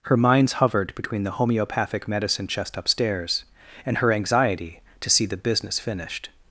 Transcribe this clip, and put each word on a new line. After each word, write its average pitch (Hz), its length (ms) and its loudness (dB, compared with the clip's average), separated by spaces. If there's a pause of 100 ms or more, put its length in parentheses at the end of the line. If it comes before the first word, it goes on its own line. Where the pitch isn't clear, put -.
Her 131 140 4
minds 127 360 6
hovered 110 420 2
between - 280 -4
the 98 80 -2
homeopathic 110 760 0
medicine 104 400 -2
chest - 280 -6
upstairs 95 720 -2 (400)
and - 140 -2
her 120 120 4
anxiety 104 680 0 (180)
to - 100 -6
see - 160 2
the 95 120 -6
business 104 420 -2
finished. - 520 -8 (200)